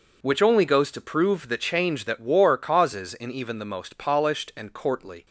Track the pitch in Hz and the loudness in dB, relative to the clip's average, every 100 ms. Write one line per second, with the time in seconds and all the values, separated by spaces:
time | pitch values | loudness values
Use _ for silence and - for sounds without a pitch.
0 | _ _ 135 139 208 226 151 139 143 - | _ _ -2 2 4 4 4 2 2 -6
1 | - 151 185 190 123 117 - 170 180 143 | -6 0 0 0 -4 -6 -2 -2 -2 -2
2 | 107 113 113 175 190 131 - 165 165 104 | -6 -6 0 4 4 4 2 2 2 -2
3 | 92 95 120 131 117 113 104 95 - - | -12 -12 -10 -8 -8 -8 -8 -10 -12 -10
4 | - 147 151 151 - - 107 - 143 131 | -2 0 0 -2 -8 -14 -16 -6 -4 -4
5 | 95 85 _ | -8 -18 _